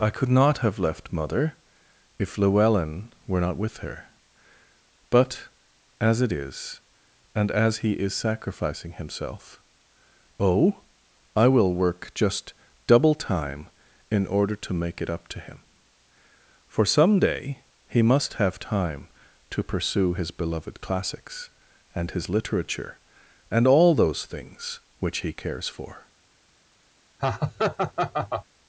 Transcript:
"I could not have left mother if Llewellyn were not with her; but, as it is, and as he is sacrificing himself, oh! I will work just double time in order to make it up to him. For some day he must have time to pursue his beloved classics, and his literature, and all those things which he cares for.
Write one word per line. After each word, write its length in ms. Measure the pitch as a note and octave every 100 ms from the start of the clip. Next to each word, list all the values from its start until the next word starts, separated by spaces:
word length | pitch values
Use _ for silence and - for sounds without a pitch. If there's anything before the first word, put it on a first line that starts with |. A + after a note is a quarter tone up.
"I 80 | G#2+
could 200 | - B2+
not 280 | B2+ C#3+ D3
have 220 | A2+ G#2
left 340 | E2+ D#2+ -
mother 440 | D#2+ D#2 F2 D#3 - _ _ _ _ _ -
if 220 | G2 -
Llewellyn 720 | G2 G2+ A2 G#2 D#2 D#2+ A2 _ -
were 120 | F#2
not 160 | F2
with 220 | D#2+ G#2+ -
her; 300 | D2+ - - _ _ _ _ _ _ _ _ _ _
but, 380 | B2 B2+ - - _ _ _ _ _
as 200 | A2 A2+
it 100 | B2
is, 500 | D2+ C#2 - - - _ _ _ _ _
and 160 | A2 G#2
as 260 | - A2+ G#2+
he 160 | A2
is 220 | - G2
sacrificing 760 | - A2 A2 - - D#2 C#2+ E2+
himself, 680 | - D2+ - C#2+ G2 - - _ _ _ _ _ _ _ -
oh! 420 | G2 F#2 F3+ - _ _ _ _ _
I 120 | G#2+ B2
will 280 | C3 F#2+
work 380 | F2+ F2+ F2 -
just 400 | - G2+ - - - _ _ -
double 260 | A#2+ D#3
time 560 | D3+ - F2+ C#2+ C#2 D2+ _ _ _ _
in 140 | G#2+
order 300 | G2 G2+ G2+
to 180 | G#2 -
make 300 | F2 E2+ -
it 60 | E2
up 180 | E2+ _
to 100 | F2
him. 240 | - - _ _ _ _ _ _ _ _ _ _ _
For 160 | -
some 360 | G#2 - F3+ G3+
day 440 | F#2+ C#2+ C3+ C3+ _ _ _
he 140 | A#2+
must 400 | A2+ C#3 - -
have 160 | G2 -
time 500 | - G#2 F2 D2 D2+ _ _ _ _
to 100 | -
pursue 540 | - F#2 - G#2 F#2
his 180 | F2 E2
beloved 480 | - E2+ E2 - -
classics, 680 | - F#2 F2+ - - - - _ _ _ _
and 180 | F#2 E2+
his 180 | F2+ D#2+
literature, 680 | G2+ - G2 D#2+ - - - _ _ _ _ _
and 160 | A#2+ B2
all 280 | C#3+ F3
those 300 | C#3 E2+ C#2+
things 540 | - D#2 C2 - - - _ _
which 200 | F2 -
he 140 | F2
cares 340 | - F2 C2 -
for. 420 | - C2+ - _ _ _ _ _ _ _ _ _ _ _ _ C3+ A2 D3 - G3+ - F#3 - F3 D#3+ - A2 - _